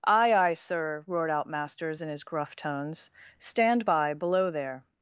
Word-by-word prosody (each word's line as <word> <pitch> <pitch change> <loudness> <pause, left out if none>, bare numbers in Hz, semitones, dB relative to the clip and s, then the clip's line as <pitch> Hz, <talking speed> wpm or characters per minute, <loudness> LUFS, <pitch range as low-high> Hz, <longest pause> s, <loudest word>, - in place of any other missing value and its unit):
"Aye, 225 +2 +6
aye, 180 -4 +5
sir," 155 -3 -3
roared 170 -3 -2
out 150 -1 0
Masters 155 +2 -5
in 165 - -7
his 150 0 -7
gruff 150 -3 -6
tones. 150 +2 -5 0.3
"Stand 235 0 +3
by, 150 -7 +2
below 180 +4 +1
there!" 135 -5 -6
155 Hz, 165 wpm, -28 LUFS, 150-180 Hz, 0.3 s, Aye